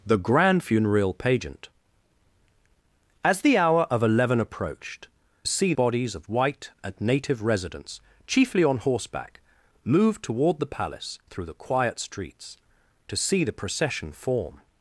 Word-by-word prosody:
THE 110 +1 +3
GRAND 160 - +4
FUNEREAL 105 - +1
PAGEANT 120 - -2 1.6
As 185 +1 +3
the 280 -6 +6
hour 165 -1 +4
of 120 -1 +1
eleven 120 +2 +3
approached, 110 - -7 0.4
see 190 -4 +1
bodies 120 -3 0
of 100 - -14
white 130 +6 -2
and 100 0 -9
native 130 +2 -1
residents, 95 -9 -4 0.3
chiefly 250 -10 +3
on 135 -3 +2
horseback, 120 +2 -5 0.5
moved 210 +6 +3
toward 150 +8 0
the 145 - -2
palace - - -8
through - - -10
the - - -13
quiet 130 -4 -2
streets, - - -10 0.5
to - - -9
see - - +1
the - - -4
procession 80 -2 -4
form. 125 - -5
125 Hz, 135 wpm, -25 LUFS, 110-160 Hz, 1.6 s, the